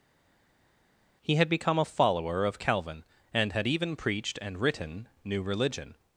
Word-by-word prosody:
He 155 Hz, -, +2 dB
had 170 Hz, +1 st, +5 dB
become 165 Hz, -1 st, +2 dB
a 155 Hz, -, +5 dB
follower 85 Hz, -, +2 dB
of 100 Hz, -, -2 dB
Calvin 80 Hz, -3 st, -1 dB, 0.3 s
and 110 Hz, -3 st, +3 dB
had 105 Hz, +2 st, -1 dB
even 165 Hz, +4 st, 0 dB
preached 110 Hz, -6 st, -2 dB
and 100 Hz, -2 st, -8 dB
written 110 Hz, -, -2 dB, 0.2 s
new 100 Hz, -1 st, -2 dB
religion. 125 Hz, +8 st, -2 dB
105 Hz, 145 wpm, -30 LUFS, 95-150 Hz, 0.3 s, had